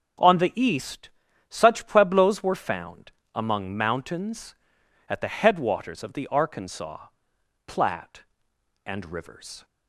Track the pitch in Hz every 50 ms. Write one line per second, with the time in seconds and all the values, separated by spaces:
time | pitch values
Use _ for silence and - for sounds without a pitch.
0 | _ _ _ - - 180 180 170 180 160 - 220 254 254 170 131 - - - _
1 | - - _ _ _ _ _ _ _ _ - - - 233 226 - - - - 214
2 | 202 180 190 196 185 196 214 - - 190 185 - - - 104 90 85 85 87 -
3 | - - _ _ _ _ _ 117 110 110 107 101 95 92 98 107 110 110 120 131
4 | 131 - 175 170 196 214 226 - - - - _ _ _ _ _ _ _ _ _
5 | _ _ 101 - - 98 - - - 220 214 170 135 110 95 90 - 90 80 -
6 | - 117 - 143 135 - 123 143 160 156 - 117 95 90 - - 80 78 78 -
7 | - - _ _ _ _ _ _ _ _ _ _ _ - - 190 143 98 87 82
8 | - _ - - - _ _ _ _ _ _ _ _ _ _ _ _ - 98 101
9 | 92 78 85 82 80 - - - - - - - - _ _ _ _